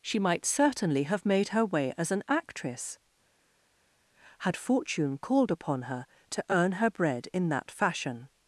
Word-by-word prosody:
She 225 - -1
might 175 -4 +1
certainly 215 - +3
have 205 +9 -2
made 200 0 +3
her 225 +2 +3
way 150 -10 0
as 170 +1 -1
an 195 +1 0
actress, 310 +5 -3 1.4
had - - 0
fortune 160 - 0
called 260 - +3
upon 145 -6 -2
her 125 0 -7 0.3
to - - -3
earn 185 0 +4
her 230 +4 +3
bread 150 - -1
in 180 -2 0
that - - -2
fashion. 140 - -2
180 Hz, 155 wpm, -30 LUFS, 145-215 Hz, 1.4 s, earn